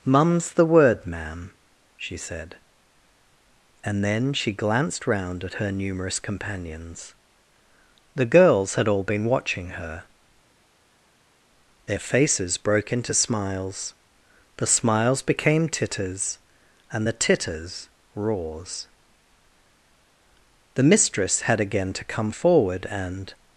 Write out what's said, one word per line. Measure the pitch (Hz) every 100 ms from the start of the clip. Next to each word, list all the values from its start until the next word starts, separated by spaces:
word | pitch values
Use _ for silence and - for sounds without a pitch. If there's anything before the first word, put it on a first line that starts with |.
"Mum's | 131 135 165 170 -
the | -
word, | 165 165 139 107
ma'am," | 90 82 78 85 90 _ _ _ _
she | _ - 90
said, | - 85 82 - _ _ _ _ _ _ _ _ _ _ _ _
and | - 101
then | 101 107 131
she | 139 -
glanced | 101 107 113 170 -
round | - 104 90 90
at | 90
her | - 101
numerous | 98 98 95 92 -
companions. | - 98 104 98 85 78 82 82 - _ _ _ _ _ _ _ _ _ _
The | -
girls | 120 165 180 107 98
had | - 110
all | 101
been | 98 104
watching | 113 131 - - 87 90
her. | 82 82 - _ _ _ _ _ _ _ _ _ _ _ _ _ _ _ _ _ -
Their | 98
faces | - 123 151 - 90 -
broke | - 104 -
into | 123 117
smiles, | 110 - 110 98 95 95 98 - _ _ _ _ _ _ -
the | 113
smiles | - 117 110 117 131
became | - - 156 156 160
titters, | - 110 - 95 95 - - _ _ _ _ _
and | 117 110
the |
titters | - - 185 - 80 85 - - _ _ 104
roars. | 107 104 80 78 92 - - _ _ _ _ _ _ _ _ _ _ _ _ _ _ _ _ _ _
The | -
mistress | 139 214 - - 92 -
had | - 107
again | 104 107 95
to | 92
come | - - 107
forward | - 170 170 98 92
and | - 101 92 95 95 - _